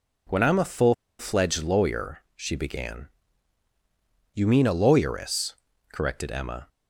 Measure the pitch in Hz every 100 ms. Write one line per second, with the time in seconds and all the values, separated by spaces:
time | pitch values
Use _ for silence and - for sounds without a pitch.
0 | _ _ - 95 123 190 165 - 120 120
1 | _ _ - 101 92 82 80 98 87 58
2 | 50 - _ - - 85 73 65 60 57
3 | 67 _ _ _ _ _ _ _ _ _
4 | _ _ _ 104 101 131 123 85 110 151
5 | 73 53 50 - - - _ _ _ -
6 | 71 - 73 65 64 60 - _